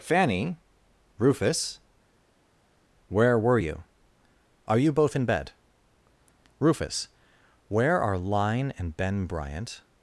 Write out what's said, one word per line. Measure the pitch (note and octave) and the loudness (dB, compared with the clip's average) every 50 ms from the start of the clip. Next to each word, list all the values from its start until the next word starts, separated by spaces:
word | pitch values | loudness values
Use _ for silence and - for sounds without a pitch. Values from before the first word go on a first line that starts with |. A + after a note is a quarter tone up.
"Fanny, | - - D#3 F#3 F#3+ C3+ F#2+ F2+ A#2 F3 F3 - _ _ _ _ _ _ _ _ _ _ _ - | 0 2 2 4 4 4 2 0 -2 -4 -6 -10 _ _ _ _ _ _ _ _ _ _ _ 2
Rufus! | G#2+ C#3 C3 - G2 A2+ E3 - - - - - _ _ _ _ _ _ _ _ _ _ _ _ _ _ _ _ _ _ _ _ _ _ _ _ _ _ | 2 2 2 4 0 0 0 -2 -6 -8 -10 -16 _ _ _ _ _ _ _ _ _ _ _ _ _ _ _ _ _ _ _ _ _ _ _ _ _ _
where | F2 G2+ A#2 B2 A#2+ | 2 2 4 4 4
were | A2+ G#2+ A#2+ B2+ | 4 4 2 2
you? | A2+ F2 D2+ D2+ D#2 - _ _ _ _ _ _ _ _ _ _ _ _ _ _ _ _ | 2 0 -2 -8 -10 -14 _ _ _ _ _ _ _ _ _ _ _ _ _ _ _ _
Are | - A2 | 0 0
you | A#2 C#3 D#3+ | 2 2 2
both | C#3+ D#3 D3+ C3 - | 2 2 2 2 2
in | C#3+ B2+ | -2 0
bed? | A2 A2 D#2+ C#2+ - _ _ _ _ _ _ _ _ _ _ _ _ _ _ _ _ _ _ _ _ _ _ | 0 -2 -2 -4 -8 _ _ _ _ _ _ _ _ _ _ _ _ _ _ _ _ _ _ _ _ _ _
Rufus, | C3+ D#3+ D3+ - - D2+ - - - - _ _ _ _ _ _ _ _ _ _ _ | 0 0 2 0 -4 -6 -6 -10 -10 -10 _ _ _ _ _ _ _ _ _ _ _
where | _ G2 A2 B2 D3+ F3+ | _ 0 0 2 2 2
are | F3+ - G#2+ G2 | 0 0 0 -2
Line | F2+ F2+ F#2+ G#2 G2+ G2+ G#2 A2 B2 C#3 C#3 - | -2 -2 -2 0 0 0 0 0 -2 -4 -4 -6
and | - F#2 E2 D#2 | -6 -8 -8 -4
Ben | - F#2+ F#2+ G2 G2+ F#2+ | -4 -4 -2 -2 -2 -4
Bryant | D#2+ F2 D#2+ D2 C#2+ D2 D#2+ F2+ - - - _ _ _ _ | -4 -4 -6 -6 -6 -8 -8 -10 -10 -14 -18 _ _ _ _